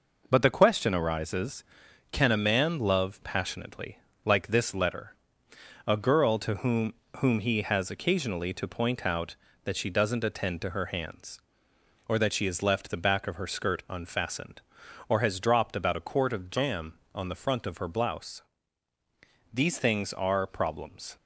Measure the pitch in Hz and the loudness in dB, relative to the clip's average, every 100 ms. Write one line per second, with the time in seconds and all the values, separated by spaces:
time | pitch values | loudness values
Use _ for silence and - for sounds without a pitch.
0 | _ _ _ 131 131 - 214 - 110 92 | _ _ _ 4 4 8 6 6 0 2
1 | 82 80 80 92 101 - _ - - - | 2 0 -2 -2 -4 -6 _ -20 -20 -20
2 | _ - 135 107 104 117 156 165 104 95 | _ 0 2 4 4 4 2 0 2 2
3 | 95 - - 98 90 - 85 - 85 - | 2 -4 -4 -2 -2 -8 -12 -10 -12 -14
4 | _ _ - 101 - 117 - 98 90 - | _ _ 4 4 4 0 2 0 0 -2
5 | - _ _ _ _ - - - - 107 | -14 _ _ _ _ -20 -20 -8 -2 2
6 | 110 151 131 110 - 101 127 117 110 - | 4 4 4 2 -2 -2 0 0 0 -6
7 | _ - 135 110 113 110 98 101 90 95 | _ 0 2 2 0 -2 0 0 0 -4
8 | - 185 127 87 87 92 95 - 120 127 | 0 0 0 -2 -4 -4 -8 -2 -2 0
9 | 95 85 85 - _ _ - 95 98 95 | -2 -2 -4 -10 _ _ -6 -4 -2 2
10 | 107 120 113 - 95 87 95 92 90 87 | 2 2 -2 -2 -4 -2 -4 -4 -4 -4
11 | 82 95 - - _ _ _ _ _ _ | -6 -12 -18 -18 _ _ _ _ _ _
12 | - 110 107 - 98 87 101 98 - 90 | -2 0 2 0 -2 0 2 2 -2 -2
13 | 98 98 - 90 92 - 104 87 - 90 | 0 0 -2 -8 -8 -4 -2 -4 -6 -10
14 | 85 - 85 - - - _ - - - | -6 -6 -6 -8 -12 -18 _ -20 -20 -20
15 | - 110 113 95 117 117 110 101 87 85 | -2 2 2 0 4 4 2 0 -2 -2
16 | - 139 131 110 90 120 143 92 80 - | -2 0 0 -2 -4 -2 -2 -2 -8 -14
17 | _ 104 92 87 - 123 - 87 87 98 | _ -8 -6 -4 -2 -2 -4 -6 -6 -2
18 | 117 80 - - _ _ _ _ _ _ | -2 -4 -10 -16 _ _ _ _ _ _
19 | _ _ _ _ _ 117 160 - 120 107 | _ _ _ _ _ 0 0 2 0 2
20 | 98 - 95 98 95 - 85 78 80 87 | -2 -2 0 0 0 -2 -2 -2 -12 -14
21 | - - | -18 -18